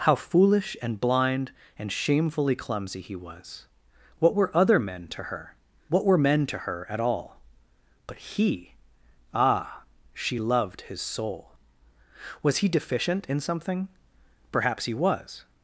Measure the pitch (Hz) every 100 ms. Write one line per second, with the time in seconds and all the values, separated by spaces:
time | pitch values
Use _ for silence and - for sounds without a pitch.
0 | - 143 - 170 196 208 - - 117 104
1 | 123 127 131 131 131 - - - 107 -
2 | - 147 165 156 139 127 - 107 98 95
3 | 90 92 87 85 - - - _ _ _
4 | - - 165 180 190 165 190 190 101 90
5 | 87 - 92 85 80 _ _ _ _ 175
6 | 202 180 139 151 143 98 - 87 90 107
7 | 120 98 - - - - _ _ _ _
8 | - - - - 214 95 - - _ _
9 | - - _ 113 131 104 - - - _
10 | - - - 120 110 123 101 - - 95
11 | - - 110 85 - - _ _ _ _
12 | _ - - - 147 - 202 160 - 123
13 | - 190 - 143 - 170 - 185 190 _
14 | _ _ - _ _ 127 123 113 - 113
15 | 185 120 - - - _